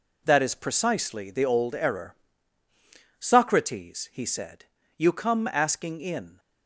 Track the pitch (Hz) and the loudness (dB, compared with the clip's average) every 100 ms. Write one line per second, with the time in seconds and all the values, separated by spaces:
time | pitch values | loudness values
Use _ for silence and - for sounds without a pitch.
0 | _ _ - 143 131 - 143 - 226 220 | _ _ 4 4 4 -2 -4 0 0 0
1 | - 110 98 98 131 120 120 123 151 95 | -4 -8 -8 -2 2 2 0 -2 -2 -2
2 | 85 _ _ _ _ _ _ _ _ - | -10 _ _ _ _ _ _ _ _ -20
3 | _ _ - 247 233 180 - 104 87 - | _ _ 4 4 6 0 0 -10 -12 -14
4 | - - 113 - 85 85 - _ _ _ | -14 -10 -8 -8 -10 -16 -20 _ _ _
5 | 165 165 220 226 220 147 156 - 170 165 | 0 2 -2 0 0 0 0 -2 -6 -8
6 | 180 156 87 87 _ _ | -6 -6 -8 -20 _ _